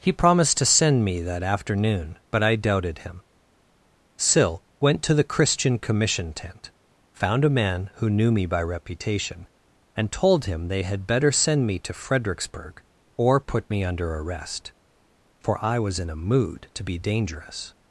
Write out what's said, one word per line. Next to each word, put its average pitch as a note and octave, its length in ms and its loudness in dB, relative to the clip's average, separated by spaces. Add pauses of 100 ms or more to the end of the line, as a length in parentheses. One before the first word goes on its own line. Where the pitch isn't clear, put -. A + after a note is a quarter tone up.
He F#3 80 4
promised F3 460 4
to C3+ 80 0
send C3+ 400 4
me F2+ 160 -2
that F2 220 -4
afternoon, G2+ 720 -2 (140)
but A2 100 0
I A2 140 4
doubted G2 440 0
him; F2 220 -14 (960)
sill F2+ 460 2 (160)
went D3+ 240 2
to E3 100 0
the D3 100 4
Christian - 540 0
Commission G#2 560 -2
tent, - 380 -14 (420)
found A#2 320 0
a D3+ 60 4
man G2 460 0
who A2+ 120 0
knew G#2+ 220 4
me G2 160 2
by F2 160 0
reputation, F2 840 -6 (480)
and G#2+ 160 -2
told F#3 340 2
him E2+ 240 -4
they F#2+ 120 -2
had F#2+ 240 -4
better C3 260 2
send C#3+ 360 2
me F#2+ 100 -2
to - 160 -10
Fredericksburg, - 880 -6 (340)
or B2+ 240 4
put - 300 -4
me G2+ 140 0
under F2 320 -4
arrest, D#2+ 580 -10 (640)
for - 260 -2
I A2+ 140 0
was G2 220 -2
in F2 100 -6
a D#2+ 60 -8
mood G2 580 0
to - 100 -10
be F#2+ 140 -4
dangerous. F#2 800 -6 (140)